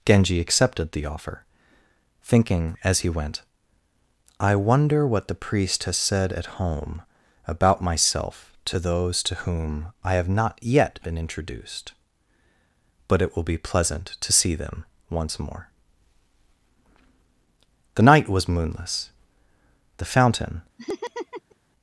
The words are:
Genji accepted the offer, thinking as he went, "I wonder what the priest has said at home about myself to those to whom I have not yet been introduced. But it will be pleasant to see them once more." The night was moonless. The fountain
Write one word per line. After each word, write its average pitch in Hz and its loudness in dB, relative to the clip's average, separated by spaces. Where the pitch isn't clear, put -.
Genji 95 6
accepted - 0
the 73 -6
offer, - -10
thinking 92 2
as 95 2
he 90 -2
went, 76 -6
"I 101 4
wonder 143 2
what 113 0
the - -8
priest 98 -2
has 90 -4
said 95 0
at - -8
home 78 -4
about 92 2
myself - -2
to - -4
those 87 0
to - -4
whom 80 -4
I 92 0
have 90 0
not 107 0
yet 120 2
been 82 -6
introduced. - -10
But 95 2
it - -2
will 85 -2
be 82 -2
pleasant - -2
to - -6
see - 2
them - -10
once 82 -4
more." 80 -10
The 110 6
night 143 8
was 95 0
moonless. 82 -4
The - -6
fountain 117 2